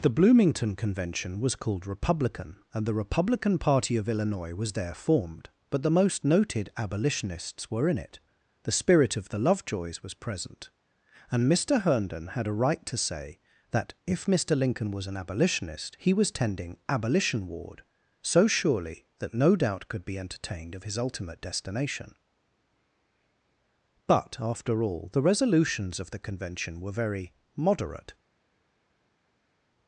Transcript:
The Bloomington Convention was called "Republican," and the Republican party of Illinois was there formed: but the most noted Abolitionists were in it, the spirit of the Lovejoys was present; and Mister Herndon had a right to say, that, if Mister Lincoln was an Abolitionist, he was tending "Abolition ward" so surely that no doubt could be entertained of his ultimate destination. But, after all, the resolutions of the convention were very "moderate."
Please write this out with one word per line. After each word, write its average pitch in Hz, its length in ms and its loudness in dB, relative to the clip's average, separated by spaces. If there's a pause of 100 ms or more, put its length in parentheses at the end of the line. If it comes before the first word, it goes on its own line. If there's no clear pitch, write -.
The 151 80 4
Bloomington 160 640 6
Convention 92 640 -4
was 123 140 0
called 95 320 -4
"Republican," 117 720 -2 (160)
and 110 140 -2
the 107 160 -2
Republican 196 560 0
party 131 380 2
of 104 120 -2
Illinois 104 460 -2
was 107 180 -4
there 87 220 -4
formed: 92 540 0 (200)
but 135 140 -2
the 151 80 2
most 180 340 2
noted 147 540 2
Abolitionists 104 920 -4
were 120 200 0
in 147 100 0
it, - 220 -10 (420)
the - 160 -2
spirit 156 380 6
of 98 140 -8
the 104 100 -4
Lovejoys 107 600 -2
was - 220 -14
present; - 480 -10 (600)
and 120 160 4
Mister 208 320 2
Herndon 95 480 0
had 110 180 -4
a 107 140 -2
right 139 260 0
to 120 100 -6
say, 76 440 -6 (320)
that, 107 200 0 (140)
if 180 220 -2
Mister 170 260 2
Lincoln 123 380 0
was 98 160 -6
an 98 80 -6
Abolitionist, 92 800 -2
he 185 140 2
was 196 180 2
tending 90 480 -4 (100)
"Abolition 117 600 0
ward" 85 340 -10 (400)
so 190 240 6
surely 107 600 0 (120)
that - 160 -8
no 156 220 6
doubt 107 320 -2
could 92 160 -8
be 95 120 -6
entertained 90 600 -10
of 92 80 -14
his 104 120 -6
ultimate 117 460 -6
destination. 101 720 -6 (1900)
But, - 340 2
after 113 440 -2
all, 87 300 -4
the 135 100 2
resolutions 165 760 2
of 95 120 -10
the 101 80 -10
convention 90 640 -8
were 98 120 -8
very 101 400 -4 (220)
"moderate." 143 580 -2 (1700)